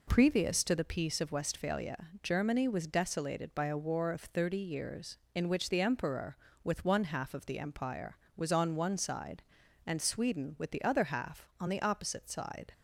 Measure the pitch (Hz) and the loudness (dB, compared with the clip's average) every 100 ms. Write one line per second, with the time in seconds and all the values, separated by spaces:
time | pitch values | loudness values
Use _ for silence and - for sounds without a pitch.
0 | - - 277 226 165 - - 165 160 180 | 6 8 8 6 2 0 2 0 2 -2
1 | 160 - 151 147 147 - 151 147 - - | -2 -2 -2 -2 -4 -4 -4 -2 -4 -8
2 | 165 190 - 180 214 240 262 196 160 170 | -12 -12 0 2 4 2 2 0 0 0
3 | 180 - 139 - - - 147 151 156 165 | 0 -2 -2 -4 -4 -2 0 0 0 0
4 | 165 165 - 170 175 196 190 139 123 165 | 0 -4 -4 0 0 0 -4 -4 -4 -8
5 | 165 - _ 175 175 180 - 180 202 254 | -10 -14 _ -2 2 0 2 2 2 2
6 | 165 127 - - - _ - 160 180 202 | 0 -2 -4 -10 -20 _ -4 0 2 2
7 | 180 143 131 143 - 131 147 - 131 127 | 2 -2 -4 -8 -6 -6 -6 -6 -6 -4
8 | - - _ - 165 165 165 156 175 196 | -8 -12 _ -6 2 2 2 0 0 0
9 | - 123 - - _ - - _ - 160 | -2 -4 -6 -10 _ -20 -20 _ -4 0
10 | - - 247 175 139 156 160 - - 269 | 0 2 0 0 -4 -6 -6 -2 2 2
11 | 151 120 - - - _ 175 196 208 202 | 2 0 -6 -12 -20 _ -2 0 0 0
12 | - - - - - - - - | -4 -8 -8 -6 -6 -8 -12 -16